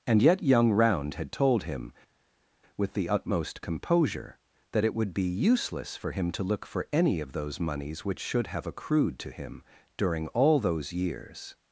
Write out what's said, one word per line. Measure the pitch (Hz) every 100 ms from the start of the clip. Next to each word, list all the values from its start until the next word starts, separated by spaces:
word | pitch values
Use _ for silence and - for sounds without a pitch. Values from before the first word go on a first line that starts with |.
| -
And | 110
yet | 127 185
young | 156 120 117
Round | 104 113 85 71
had | 73 76
told | - 139 117
him, | 78 67 58 - _ _ _ _ _ _ _ -
with | 98
the | 107 87
utmost | 101 - 92 80 -
composure, | - 80 - 175 135 67 53 - _ _ _
that | 110
it | 107 104
would | 107
be | 87
useless | 92 90 175 247 - 76 65 -
for | 85
him | 82 87
to | 82
look | 95 104 -
for | 95 -
any | 151 175 87
of | 71
those | 76 73 78
moneys | 82 71 71 78 98
which | 92
should | - 120 107
have | 87 82
accrued | - - 151 107 67
to | -
him | 65 67 64 - - _ -
during | 95 82 78
all | 117 143 151
those | 98 82 71
years! | 87 90 60 - - - - _